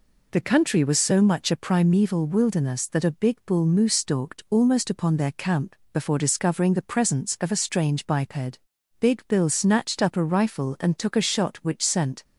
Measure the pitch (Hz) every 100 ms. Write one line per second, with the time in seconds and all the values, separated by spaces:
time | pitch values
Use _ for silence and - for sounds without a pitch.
0 | _ _ _ 180 - 277 330 190 139 147
1 | - 190 202 165 - 165 - 180 170 185
2 | 208 175 156 196 233 180 135 127 - 160
3 | 170 151 226 240 - 180 165 175 220 -
4 | - 139 131 - - 220 247 254 - 196
5 | 170 156 143 - 185 165 175 _ _ 151
6 | - 143 143 - 180 165 180 180 - 240
7 | 226 139 - - 175 208 - 180 151 147
8 | - 143 135 143 127 - _ _ _ _
9 | 233 254 _ 202 165 - 190 220 - -
10 | 190 185 160 180 220 - 135 139 175 165
11 | 220 226 - - 185 - 160 156 - 190
12 | 139 127 _